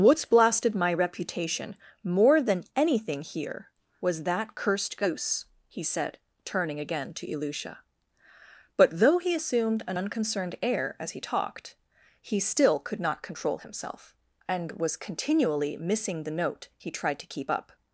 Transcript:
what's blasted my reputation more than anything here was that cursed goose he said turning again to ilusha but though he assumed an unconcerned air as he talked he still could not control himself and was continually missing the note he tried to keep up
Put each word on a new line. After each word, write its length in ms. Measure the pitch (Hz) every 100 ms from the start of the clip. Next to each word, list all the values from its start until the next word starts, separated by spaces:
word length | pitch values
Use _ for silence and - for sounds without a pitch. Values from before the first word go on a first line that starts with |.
what's 240 | 202 302
blasted 480 | - 233 226 226 233
my 220 | 202 175
reputation 800 | 170 175 - 185 - 165 - - - - _
more 380 | 175 185 233 311
than 220 | 233 180 -
anything 460 | - 320 240 220 143
here 480 | 156 165 - - - _ _ _
was 220 | 180 160
that 320 | 156 180 220
cursed 420 | - - 196 - -
goose 480 | 196 - - - - _ _
he 160 | -
said 340 | 156 170 147 - _ _
turning 360 | - 196 165 147
again 340 | 147 160 139
to 140 | 160 -
ilusha 560 | 151 147 147 - - _ _ _ _ - - - - _ -
but 200 | 190 165
though 220 | 240 349
he 160 | 349
assumed 480 | 339 - 240 226 220
an 140 | - 180
unconcerned 580 | 202 226 214 202 180 -
air 320 | 247 196 131 -
as 100 | 165
he 100 | -
talked 540 | - 226 - - - _ _ _ _ _
he 180 | - 202
still 400 | 196 - 262 151
could 220 | - 170
not 220 | 170 151
control 360 | - 165 156 -
himself 580 | - - - - - _ _ _ -
and 260 | 180 165
was 240 | - 165 -
continually 840 | - 165 - 320 202 147 147 -
missing 460 | 165 220 - 165
the 120 | 151 160
note 320 | 160 - - _
he 140 | 170
tried 280 | - 160 143
to 60 | -
keep 240 | - 135
up 220 | 131 - _ _